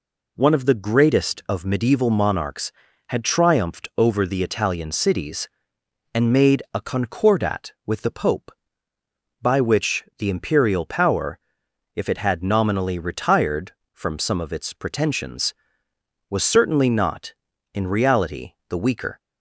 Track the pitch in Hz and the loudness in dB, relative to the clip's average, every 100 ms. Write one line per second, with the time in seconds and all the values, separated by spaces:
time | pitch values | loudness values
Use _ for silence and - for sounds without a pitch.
0 | _ _ _ - 139 151 127 117 98 120 | _ _ _ 0 2 4 2 0 2 4
1 | 156 117 - - - 95 92 98 117 135 | 6 4 -2 -10 -6 -4 -2 0 2 2
2 | 123 107 104 95 71 - - _ _ _ | 2 2 2 0 -4 -8 -12 _ _ _
3 | - 120 - - 170 147 85 - - - | -6 -4 -2 2 4 4 0 -6 -8 0
4 | 117 104 92 92 90 - 104 87 80 - | 2 2 -2 -2 -4 -2 -2 -2 -6 -4
5 | 196 123 71 - - _ _ _ _ _ | -2 -2 -4 -10 -14 _ _ _ _ _
6 | _ 117 117 131 139 139 - 135 - 131 | _ 0 2 4 4 4 -2 -8 -4 -4
7 | 120 - 214 190 92 - - _ - 110 | -4 2 2 4 0 -6 -12 _ -6 -2
8 | 117 - 196 98 - _ _ _ _ _ | -4 -2 -2 -2 -6 _ _ _ _ _
9 | _ _ _ _ 127 135 117 107 - - | _ _ _ _ 0 2 4 2 2 -6
10 | _ _ 101 90 - 151 117 92 80 - | _ _ -4 -4 0 2 4 0 -2 0
11 | 175 92 73 - _ _ _ _ _ - | 2 2 -4 -8 _ _ _ _ _ -8
12 | 101 92 104 87 92 110 110 98 92 90 | -4 0 0 0 2 2 2 0 -2 -4
13 | 85 - - 185 85 76 95 _ _ _ | -6 -4 0 2 2 -2 -6 _ _ _
14 | - 76 - 95 80 78 - - 87 - | -6 -4 -2 -2 -2 -6 -8 -10 -8 -2
15 | 156 131 67 62 - _ _ _ _ _ | -2 -2 -8 -6 -8 _ _ _ _ _
16 | _ _ _ 98 - 220 233 151 131 113 | _ _ _ -4 2 2 2 2 2 2
17 | 90 - - _ _ _ _ 101 92 104 | 0 -4 -18 _ _ _ _ -6 -4 0
18 | 131 120 82 69 64 _ _ 87 110 113 | 2 2 0 -6 -14 _ _ -4 -2 -4
19 | - - _ _ | -8 -10 _ _